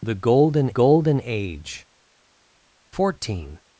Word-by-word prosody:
THE 115 Hz, +2 st, -5 dB
GOLDEN 135 Hz, +6 st, +2 dB
GOLDEN 140 Hz, +3 st, +3 dB
AGE. 90 Hz, -, -9 dB, 1.0 s
Fourteen. 110 Hz, -, -5 dB
120 Hz, 80 wpm, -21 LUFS, 95-150 Hz, 1.0 s, GOLDEN